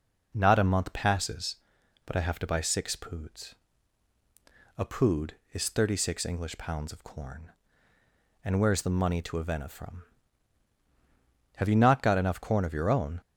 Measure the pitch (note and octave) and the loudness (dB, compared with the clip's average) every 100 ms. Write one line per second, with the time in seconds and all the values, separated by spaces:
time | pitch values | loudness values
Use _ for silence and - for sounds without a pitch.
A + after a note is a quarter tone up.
0 | _ _ _ G#2+ F#2+ G#2+ F#2+ F#2 F2+ - | _ _ _ 2 6 6 6 2 0 0
1 | G#2 G2 - - - - _ _ _ _ | 0 2 -2 -6 -10 -10 _ _ _ _
2 | - - E2+ - F2+ E2 - - - - | -6 -2 -2 -4 -2 -2 0 -4 -4 -10
3 | - E2+ D#2 - - - _ _ _ _ | -8 -10 -12 -16 -20 -20 _ _ _ _
4 | _ _ _ _ _ _ _ - G2+ - | _ _ _ _ _ _ _ -8 -6 2
5 | B2 D#2 D#2 - _ - - - G#2+ G2+ | 2 2 -4 -12 _ -8 -4 0 0 0
6 | - E2+ E2+ E2+ E2 - - D#2+ D2+ - | -2 -4 -6 -4 -6 -8 -6 -6 -6 -12
7 | - - C2 D2 E2 _ _ _ _ _ | -16 -12 -12 -14 -18 _ _ _ _ _
8 | _ _ _ _ G2+ F#2+ G#2+ F#2+ F#2 F2+ | _ _ _ _ -2 2 2 2 0 0
9 | F#2 E2+ - E2+ D#2+ D#2+ C#2 - - F2+ | 2 0 -4 -6 -4 -6 -8 -14 -14 -14
10 | - _ _ _ _ _ _ _ _ _ | -20 _ _ _ _ _ _ _ _ _
11 | _ _ _ _ _ - G2+ G#2+ A#2+ C3+ | _ _ _ _ _ -4 2 6 6 6
12 | A2 G2 F#2 F2+ - G#2+ F2 D#2 E2+ C3+ | 4 2 2 -2 0 0 0 -2 0 0
13 | D2 F2 _ | -2 -8 _